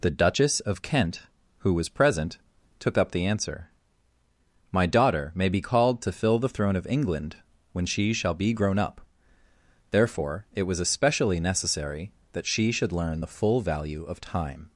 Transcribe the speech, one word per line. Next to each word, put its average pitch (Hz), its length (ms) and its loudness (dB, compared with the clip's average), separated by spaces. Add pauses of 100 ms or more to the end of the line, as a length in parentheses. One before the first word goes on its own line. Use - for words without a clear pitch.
The 90 80 2
Duchess 90 520 2
of 98 200 -4
Kent, 98 400 0 (380)
who 95 160 2
was 82 120 0
present, 87 520 0 (400)
took - 180 -2
up 95 140 2
the 87 120 -2
answer: 95 460 -4 (1000)
'My 92 160 2
daughter 85 480 2
may 95 120 2
be 95 140 2
called 120 400 2
to 98 100 -2
fill 110 280 2
the 127 100 -2
throne 101 260 0
of 90 120 -2
England 90 480 -2 (360)
when 90 140 -4
she 104 260 0
shall 92 220 -2
be 98 180 0
grown 101 280 2
up; - 220 -4 (880)
therefore, 90 640 0
it 98 80 -2
was 90 160 0
especially 107 600 0
necessary 82 720 -4 (180)
that - 160 -6
she 110 240 0
should 110 220 -2
learn 82 300 -2
the 87 60 -4
full 113 340 0
value 76 440 -4
of - 160 -10
time. 78 440 -6 (100)